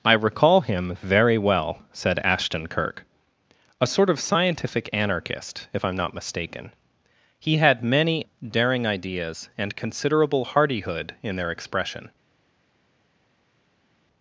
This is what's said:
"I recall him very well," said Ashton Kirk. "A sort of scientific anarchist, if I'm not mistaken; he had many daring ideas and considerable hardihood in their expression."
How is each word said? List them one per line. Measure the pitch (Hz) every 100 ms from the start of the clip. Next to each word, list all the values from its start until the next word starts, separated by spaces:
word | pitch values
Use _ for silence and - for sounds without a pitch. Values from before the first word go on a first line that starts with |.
"I | 110
recall | 113 107 - 151 185
him | 127 92 90
very | 87 92 98 117 113
well," | 101 92 78 - -
said | - 95 87
Ashton | 92 95 - 98
Kirk. | 92 - - - - _ _ _ _ _ _ _
"A |
sort | 123 - 196
of | 156
scientific | - 170 180 165 - 117 -
anarchist, | 107 104 87 - 73 - - -
if | -
I'm | 98 92
not | 85
mistaken; | 90 - 87 82 - - _ _ _ _ _ _ _
he | 160 156
had | 151 120
many | 120 139 165 160 - _
daring | 120 113 123 127 113
ideas | 101 92 90 82 80 - -
and | 101
considerable | - 113 - 143 156 151 143
hardihood | 120 147 147 117 95 82 78 -
in | 113 92
their | 87
expression." | 82 - 98 90 - - _ _ _ _ _ _ _ _ _ _ _ _ _ _ _ _ _ _ _ _ _